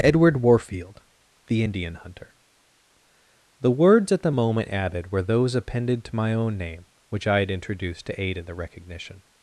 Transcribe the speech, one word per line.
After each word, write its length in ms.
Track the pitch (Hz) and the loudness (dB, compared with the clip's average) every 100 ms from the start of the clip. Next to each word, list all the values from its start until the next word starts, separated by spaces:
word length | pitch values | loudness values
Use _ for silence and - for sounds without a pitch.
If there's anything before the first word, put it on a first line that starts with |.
"Edward 380 | 131 160 165 139 | 4 6 4 6
Warfield, 640 | 120 117 - 92 87 - _ _ _ _ | 6 4 2 -10 -10 -20 _ _ _ _
The 180 | _ 113 | _ 0
Indian 340 | 110 95 87 82 | 0 -2 -8 -10
Hunter." 400 | 95 92 - _ _ _ _ _ _ _ _ _ _ _ _ _ | -16 -18 -20 _ _ _ _ _ _ _ _ _ _ _ _ _
The 100 | 127 | 0
words 420 | 127 175 226 196 | 4 6 6 4
at 100 | 190 | 0
the 100 | 165 | 0
moment 380 | 131 113 113 - | 0 0 0 -2
added 420 | 101 95 87 90 | -2 -2 -4 -4
were 120 | 98 | -2
those 340 | 92 117 127 123 | 0 0 2 -2
appended 480 | - 120 120 120 | -4 -4 -2 -4
to 120 | - 113 | -4 -4
my 160 | 110 | -2
own 240 | 113 113 104 | 0 -2 -4
name 300 | 85 82 - _ _ | -8 -10 -18 _ _
which 180 | 101 107 | -4 0
I 140 | 101 | 2
had 100 | 98 | 2
introduced 560 | 95 - 95 90 82 - | -4 -6 -6 -6 -8 -10
to 140 | - | -6
aid 180 | 95 90 | -4 -6
in 60 | |
the 100 | 85 | -10
recognition. 680 | 87 85 - 87 85 - 95 _ _ | -12 -12 -14 -16 -16 -16 -18 _ _